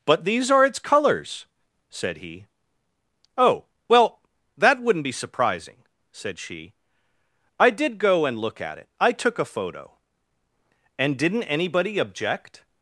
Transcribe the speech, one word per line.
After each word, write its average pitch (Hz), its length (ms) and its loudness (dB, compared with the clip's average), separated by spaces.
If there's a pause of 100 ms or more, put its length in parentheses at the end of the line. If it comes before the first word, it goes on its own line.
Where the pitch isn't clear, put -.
"But 165 200 4
these 240 240 -2
are 269 160 6
its - 140 -4
colors!" 240 640 0 (440)
said - 280 -8
he. 87 280 -16 (920)
"Oh, 247 280 2 (220)
well, 233 320 4 (380)
that 247 240 4
wouldn't 196 240 0
be 135 80 -6
surprising," 98 720 -4 (280)
said 95 260 -12
she. 80 360 -16 (840)
"I 240 120 6
did 240 280 -4
go 185 280 2
and 123 120 -2
look 107 240 -6
at 78 160 -10
it. - 120 -20 (120)
I 233 120 4
took 240 260 -2
a 151 60 -2
photo." 85 540 -8 (1000)
"And 139 200 -2
didn't 185 260 -2
anybody 180 540 -2
object?" 110 680 -6 (180)